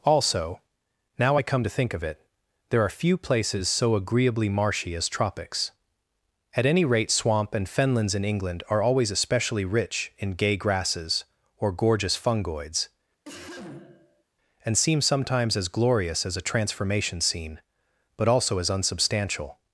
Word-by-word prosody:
Also, -, -, +2 dB, 0.6 s
now 135 Hz, +4 st, +4 dB
I 145 Hz, -, +4 dB
come 130 Hz, -4 st, -1 dB
to 105 Hz, -, -3 dB
think 125 Hz, -5 st, -2 dB
of -, -, -8 dB
it, -, -, -7 dB, 0.5 s
there -, -, +3 dB
are -, -, +1 dB
few 180 Hz, +2 st, +1 dB
places 105 Hz, -, -1 dB
so 115 Hz, +1 st, +3 dB
agreeably 115 Hz, +2 st, +1 dB
marshy 100 Hz, -3 st, -1 dB
as 85 Hz, -1 st, -1 dB
tropics. -, -, -3 dB, 0.8 s
At 120 Hz, +2 st, +3 dB
any 175 Hz, +5 st, +4 dB
rate 115 Hz, -6 st, +2 dB
swamp 105 Hz, -2 st, +2 dB
and 95 Hz, -4 st, -2 dB
fenlands 115 Hz, -3 st, +1 dB
in 100 Hz, -1 st, -2 dB
England 95 Hz, -5 st, -4 dB
are 105 Hz, -1 st, +2 dB
always 125 Hz, -2 st, +3 dB
especially 110 Hz, +1 st, 0 dB
rich 115 Hz, +5 st, -2 dB
in 100 Hz, -1 st, -5 dB
gay 105 Hz, +2 st, +1 dB
grasses 90 Hz, -5 st, -1 dB, 0.3 s
or 105 Hz, -, -1 dB
gorgeous 100 Hz, -1 st, +2 dB
fungoids; 85 Hz, -9 st, -2 dB, 1.8 s
and 110 Hz, -3 st, +1 dB
seem 155 Hz, +2 st, +4 dB
sometimes 125 Hz, -5 st, +2 dB
as 95 Hz, -3 st, -2 dB
glorious 105 Hz, -5 st, +1 dB
as 95 Hz, -1 st, -4 dB
a 95 Hz, -, -4 dB
transformation 105 Hz, -4 st, -1 dB
scene; 80 Hz, -2 st, -1 dB, 0.6 s
but 110 Hz, -, 0 dB
also 120 Hz, -4 st, +3 dB
as 90 Hz, +1 st, 0 dB
unsubstantial. 95 Hz, +1 st, -1 dB
105 Hz, 145 wpm, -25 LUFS, 95-120 Hz, 1.8 s, now